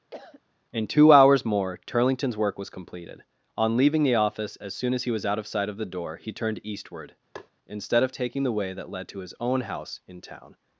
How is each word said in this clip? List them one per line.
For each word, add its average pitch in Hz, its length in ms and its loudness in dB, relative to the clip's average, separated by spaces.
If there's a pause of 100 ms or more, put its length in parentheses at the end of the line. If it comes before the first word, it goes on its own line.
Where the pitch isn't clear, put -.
(720)
In 110 140 -2
two 151 260 6
hours 139 320 8
more 98 440 -2
Turlington's 123 500 0
work 104 180 0
was 98 140 -8
completed. 87 540 -14 (340)
On 113 180 2
leaving 147 280 4
the 131 100 4
office 107 440 0
as 101 180 -10
soon 127 180 -2
as 123 80 -2
he 123 80 -2
was 110 160 -2
out 104 140 0
of 104 80 -10
sight 101 200 -2
of 101 100 -8
the 110 80 -2
door 85 320 -8
he 110 140 -10
turned 110 300 -2
eastward, 85 540 -12 (520)
instead 107 340 0
of 127 80 0
taking 127 320 -4
the 123 140 0
way 95 180 -2
that 85 160 -8
led 92 200 -8
to 98 100 -10
his 90 200 -10
own 127 200 0
house 82 480 -8
in 90 120 -14
town. - 360 -18 (240)